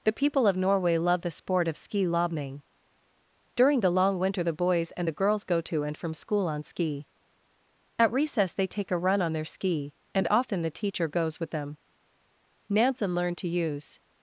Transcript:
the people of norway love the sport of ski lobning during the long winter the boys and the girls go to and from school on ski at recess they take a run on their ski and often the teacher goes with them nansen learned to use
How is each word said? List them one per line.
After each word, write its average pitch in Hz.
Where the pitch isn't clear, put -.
the 220
people 269
of 185
norway 185
love 175
the 175
sport 180
of 160
ski 196
lobning 160
during 262
the 185
long 190
winter 190
the 165
boys 175
and 170
the 165
girls 202
go 170
to 156
and 151
from 160
school 202
on 151
ski 151
at 220
recess 240
they 190
take -
a 180
run 185
on 165
their 160
ski 151
and 196
often 208
the 165
teacher 175
goes 160
with 160
them 147
nansen 214
learned 175
to 175
use 165